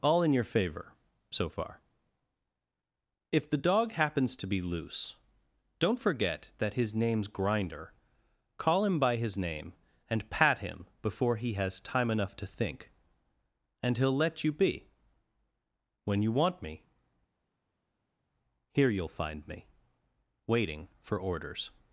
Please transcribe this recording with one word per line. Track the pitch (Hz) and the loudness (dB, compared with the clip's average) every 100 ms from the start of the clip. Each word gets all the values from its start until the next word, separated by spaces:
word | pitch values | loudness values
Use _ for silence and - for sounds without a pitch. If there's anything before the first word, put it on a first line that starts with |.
All | 143 175 | 4 4
in | 165 | 4
your | 131 | 2
favor, | 113 113 90 80 - _ _ _ _ | 2 2 0 -4 -14 _ _ _ _
so | - 85 | -4 -4
far. | - - - _ _ _ _ _ _ _ _ _ _ _ _ _ _ _ | -4 -8 -10 _ _ _ _ _ _ _ _ _ _ _ _ _ _ _
If | 156 - | 0 0
the | 147 | 0
dog | 165 202 226 | 4 4 2
happens | 165 151 143 127 - | 0 0 2 0 0
to | 98 | -2
be | 95 | 0
loose, | 90 85 76 - - - _ _ _ _ _ _ | 0 -4 -4 -8 -10 -12 _ _ _ _ _ _
don't | 240 247 | 0 2
forget | 208 127 95 78 - _ | 0 2 0 0 -10 _
that | 107 | -2
his | 123 113 110 | 0 0 2
name's | 117 110 101 | 2 2 -2
Grinder; | - 98 107 90 76 82 _ _ _ _ _ _ - | 0 2 2 0 -6 -14 _ _ _ _ _ _ -2
call | - 180 208 | 2 2 2
him | 170 | 4
by | 127 117 | 2 2
his | 117 98 | 0 0
name, | 87 78 80 - _ _ _ | -2 -4 -8 -16 _ _ _
and | 113 - | -2 -2
pat | - 151 - | -2 -2 -2
him | 92 85 87 _ | -6 -10 -18 _
before | 110 - 120 110 | -6 -2 -2 0
he | 120 | -4
has | 101 95 - | -2 -4 -4
time | - 127 120 | -4 -2 0
enough | 110 95 - | 0 -2 -6
to | 95 | -12
think, | - 104 - - _ _ _ _ _ _ _ _ _ | -6 -6 -6 -18 _ _ _ _ _ _ _ _ _
and | 123 120 | -2 2
he'll | 135 135 | 2 2
let | 160 165 | 0 0
you | 156 | -2
be. | 151 185 - - _ _ _ _ _ _ _ _ _ _ _ - | 2 0 0 -12 _ _ _ _ _ _ _ _ _ _ _ -2
When | 101 | 0
you | 107 | 2
want | 120 175 180 | 2 0 0
me, | 80 80 _ _ _ _ _ _ _ _ _ _ _ _ _ _ _ _ _ _ _ | -12 -12 _ _ _ _ _ _ _ _ _ _ _ _ _ _ _ _ _ _ _
here | - 135 | 2 4
you'll | 98 80 - | 2 -4 -4
find | 78 78 80 | -6 -6 -10
me | - - _ _ _ _ _ _ _ - | -14 -14 _ _ _ _ _ _ _ 0
waiting | 117 92 76 82 _ | 0 0 -6 -12 _
for | - 98 | -6 -4
orders." | 92 82 71 71 - _ _ | -2 -4 -6 -10 -12 _ _